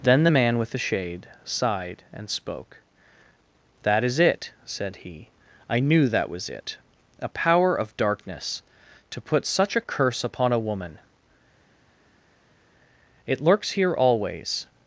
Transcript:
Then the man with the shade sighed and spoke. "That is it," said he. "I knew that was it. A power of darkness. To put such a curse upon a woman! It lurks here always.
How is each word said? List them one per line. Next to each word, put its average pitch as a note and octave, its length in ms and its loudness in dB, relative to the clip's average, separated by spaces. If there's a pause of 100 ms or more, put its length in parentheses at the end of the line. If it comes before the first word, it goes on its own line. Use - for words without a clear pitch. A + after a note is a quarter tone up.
Then C3+ 200 6
the E3 80 6
man A#2+ 300 4
with A2+ 120 -2
the B2+ 80 -6
shade F2+ 480 -4 (160)
sighed F#2+ 600 -4 (100)
and G#2+ 160 -12
spoke. - 480 -10 (1040)
"That G#2+ 220 2
is B2 140 -2
it," - 320 2 (140)
said - 320 -8
he. E2 320 -16 (400)
"I A#2+ 120 0
knew D3 280 6
that F#2 200 0
was F2+ 200 -8
it. - 280 -12 (440)
A B2+ 80 -6
power F3 460 2
of G#2+ 220 -6
darkness. G#2 680 -4 (480)
To - 100 -10
put - 240 0
such - 300 0
a A3+ 60 2
curse - 420 -2
upon B2 300 0
a A#2 60 2
woman! G2 400 -6 (2250)
It C3 160 -2
lurks F3+ 300 2
here F#3 220 0
always. G#2 760 0 (200)